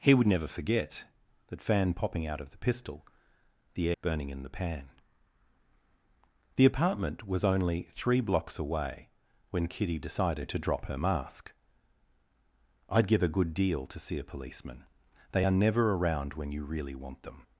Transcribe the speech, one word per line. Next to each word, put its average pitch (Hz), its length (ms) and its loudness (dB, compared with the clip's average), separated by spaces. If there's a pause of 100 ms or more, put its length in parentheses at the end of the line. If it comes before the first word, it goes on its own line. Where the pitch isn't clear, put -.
He 139 140 8
would 123 100 6
never 87 220 4
forget 87 560 -4 (460)
that 87 120 -12
fan 95 320 2
popping 85 320 -4
out 76 160 -6
of 67 80 -12
the - 80 -20
pistol, - 480 -4 (720)
the 85 160 0 (100)
burning 76 280 -2
in 67 140 -8
the 64 120 -12
pan. 78 340 -6 (1600)
The 131 120 8
apartment 131 600 0
was 95 180 0
only 90 460 2
three 123 300 0
blocks 98 400 -2
away 73 500 -4 (400)
when 85 160 0
Kitty 85 320 -4
decided 76 520 -2
to 82 120 -2
drop 78 240 -2
her 69 120 -6
mask. 82 560 -4 (1300)
"I'd 101 200 4
give 98 160 4
a 85 120 0
good 87 160 2
deal 82 360 0
to - 100 -12
see 73 220 -6
a 65 120 -10
policeman. 64 540 -12 (460)
They 92 120 2
are 95 160 4
never 107 360 4
around 80 400 0
when 73 180 -6
you 73 140 -6
really 71 280 -6
want 65 280 -12
them. 65 240 -16 (140)